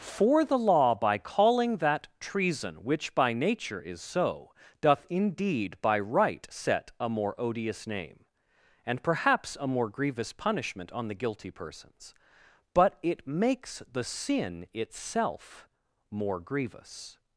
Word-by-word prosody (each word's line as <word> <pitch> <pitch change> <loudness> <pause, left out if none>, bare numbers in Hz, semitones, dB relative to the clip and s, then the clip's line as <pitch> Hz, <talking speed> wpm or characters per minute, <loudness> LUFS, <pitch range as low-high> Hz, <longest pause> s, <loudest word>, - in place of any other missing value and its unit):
For 260 +10 +4
the 280 -3 +2
law 190 - +6
by 105 -2 +2
calling 235 - +4
that 150 -2 +1
treason 160 - -2
which 150 +4 -2
by 125 -3 +4
nature 210 - -1
is 85 -2 -11
so, - - -2 0.3
doth 145 -2 +5
indeed 185 - -1
by 105 -1 +3
right 100 - +1
set - - -2
a 120 - -1
more 105 -3 -2
odious 115 -2 -4
name, 95 - -8 0.6
and 120 +2 -3
perhaps 230 +11 +2
a 140 - -4
more 125 -3 0
grievous 130 +1 -3
punishment 90 -3 -3
on 120 -2 -5
the 105 - -6
guilty 100 -2 -5
persons; - - -15 0.6
but 185 +1 +6
it 170 0 -2
makes 230 - -1
the - - -3
sin 90 - -3
itself 110 +1 -5 0.4
more 100 -3 -3
grievous. 130 +7 -7
135 Hz, 135 wpm, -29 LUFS, -, 0.6 s, law